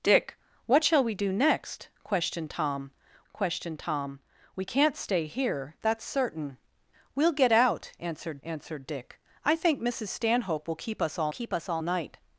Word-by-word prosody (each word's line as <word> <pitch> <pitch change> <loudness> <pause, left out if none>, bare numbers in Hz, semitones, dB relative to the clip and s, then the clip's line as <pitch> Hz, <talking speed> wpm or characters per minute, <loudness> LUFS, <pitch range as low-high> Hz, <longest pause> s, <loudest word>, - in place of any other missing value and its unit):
"Dick, - - +5 0.3
what 280 +6 +6
shall 305 -4 +6
we 230 -2 -1
do 200 -1 -1
next?" 260 +11 +1
questioned 170 -4 -1
Tom 140 -5 -2 0.4
questioned 170 -5 -2
Tom. 140 -4 -3 0.4
"We 190 - -3
can't 280 +9 +3
stay 175 -5 0
here, 155 - -2
that's 225 0 0
certain." 160 - -2 0.6
"We'll 325 +4 +4
get 265 -4 +5
out," 235 +1 +5
answered 165 -3 -6
answered 155 -3 -7
Dick. 135 -4 -8 0.2
"I 305 +2 +6
think 325 -3 +2
Missus 235 -3 -2
Stanhope 225 -10 0
will 165 - -2
keep 220 +6 -6
us 155 +3 -1
all 155 -2 +1
keep 230 +10 -6
us 170 - -2
all 165 -2 -1
night." 175 0 -2
185 Hz, 165 wpm, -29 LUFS, 155-245 Hz, 0.6 s, what